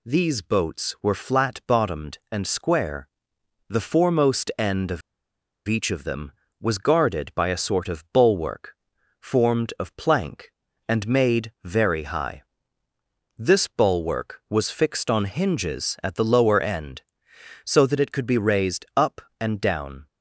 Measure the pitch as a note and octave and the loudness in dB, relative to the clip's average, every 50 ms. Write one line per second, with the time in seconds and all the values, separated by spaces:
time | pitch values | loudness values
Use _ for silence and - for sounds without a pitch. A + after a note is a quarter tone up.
0 | _ A#2 B2+ F3+ F3+ E3 C#3 G#2+ - _ A2 G2 E2+ D#2+ - - - - - _ | _ 0 0 0 2 0 -2 -4 -2 _ 2 2 2 0 -4 -8 -10 -10 -10 _
1 | - G#2 G2 - - - B2+ C3 C3+ B2+ - - _ - B2 A#2 A2 F#2+ E2+ D2+ | -2 -2 0 -2 -2 0 0 0 0 0 -4 -12 _ 2 2 2 2 0 -4 -8
2 | D#2 D2 - _ _ _ G#2+ G#2 F#2+ - - - - E3 E3+ D#3 G#2+ D2+ C#2+ C#2+ | -8 -10 -14 _ _ _ -6 -6 -4 -4 -6 -4 0 0 0 0 0 -4 -6 -10
3 | C#2 _ _ _ _ _ _ _ _ _ _ _ _ _ G2+ A2+ - - - D#3+ | -12 _ _ _ _ _ _ _ _ _ _ _ _ _ -4 -4 -2 2 2 2
4 | F3 F3 E3+ D#3+ C#3+ C#3 B2 - - - - - A2+ G2+ G2 F#2+ F#2+ F2 F2+ D#2+ | 4 4 4 4 4 2 2 0 -6 -6 -4 -2 -2 0 0 0 -2 -2 -4 -8
5 | - _ _ _ _ _ _ _ _ _ _ _ _ G#2+ A2 A2+ - - G2 D2+ | -8 _ _ _ _ _ _ _ _ _ _ _ _ -4 -2 -2 -2 -4 -4 -4
6 | C#2 D#2 C2+ C#2+ D2+ D2 _ _ _ _ _ _ - A2 G#2+ F#2+ _ C#3 D#3 E3+ | -4 -6 -6 -6 -8 -12 _ _ _ _ _ _ -4 -4 -4 0 _ 2 4 4
7 | D#3 A#2 F2+ D#2 C#2 - _ - E2+ F2+ F2+ - - - G#2 F#2 F2+ - F2 D#2 | 4 2 0 -4 -6 -4 _ -2 -2 -2 -2 -4 -2 -2 -2 -2 -2 -4 -8 -8
8 | - _ - C3 B2 A#2 G#2 F2 D#2+ C2 G#1 - - - - _ _ _ _ _ | -10 _ 4 6 6 6 4 2 -4 -6 -8 -10 -16 -20 -20 _ _ _ _ _
9 | _ _ _ _ - - - B2+ A#2 A#2 A#2 A#2 A#2 A2+ - - F#2+ - _ - | _ _ _ _ -10 0 2 2 4 4 2 0 -2 -6 -6 -10 -10 -10 _ -6
10 | - D#3+ D#3 B2+ E2+ C#2+ - - - _ _ _ _ _ _ _ _ - A2+ A2+ | 0 0 0 0 0 -6 -10 -16 -20 _ _ _ _ _ _ _ _ -2 -2 -2
11 | G2+ A2 B2+ C3+ C3 B2 A#2 A#2 A2+ A2 _ _ - F2 F2 A2+ A2 F#2+ E2+ D#2+ | 0 0 0 2 2 2 2 0 -2 -6 _ _ -14 -2 0 2 2 2 0 -2
12 | D2+ D2 E2 D#2+ C#2 A1 G#1+ - _ _ _ _ _ _ _ _ _ _ _ _ | -4 -6 -6 -6 -6 -6 -8 -12 _ _ _ _ _ _ _ _ _ _ _ _
13 | _ _ _ _ _ _ _ - A2+ C3+ F#3+ F#3+ - - _ - A2+ G2 F#2 F2 | _ _ _ _ _ _ _ -6 2 2 2 2 2 -4 _ 2 4 4 4 0
14 | D#2+ E2 D2 B1+ B1+ - - - _ _ G#2 A2 G#2 - - - D#3+ D3+ - - | 0 -2 -4 -4 -6 -10 -16 -20 _ _ -2 0 0 -2 0 0 0 0 0 -6
15 | - - A#2 G#2+ G2+ G2+ - D#3 F#3+ G3+ F3 A#2+ G2+ D#2+ C#2 B1+ - - - - | -2 0 0 0 0 -2 -4 -2 -2 -2 -2 -2 -2 -4 -6 -6 -6 -8 -8 -6
16 | - F#2+ F2 - A2+ A2 A#2+ B2 A#2+ G#2+ G#2 G2+ C#2 G#2 G2 D#2+ D2+ C#2 C2 - | -8 -6 -2 -2 2 4 4 4 6 4 4 2 2 0 -4 -6 -8 -10 -14 -16
17 | _ _ _ _ _ _ _ - - - - - _ - - D3+ C#3 B2+ C#3+ C#3 | _ _ _ _ _ _ _ -20 -20 -20 -20 -18 _ 2 4 4 4 4 2 -2
18 | C#3+ - - C#3+ B2+ A2 B2 A#2 G2+ G#2+ G#2 G2 F#2+ F#2 F2 - - _ _ - | -2 -2 -2 -6 -2 0 0 2 2 2 2 2 2 0 -2 -6 -12 _ _ 0
19 | D3+ - _ - - _ _ _ A2+ A2 A2 G2+ - G#2 E2+ D2+ C#2+ C#2 C2+ C2+ | 0 0 _ -12 -20 _ _ _ -4 -4 -2 0 0 0 0 -2 -6 -10 -14 -16
20 | C#2 _ _ _ | -18 _ _ _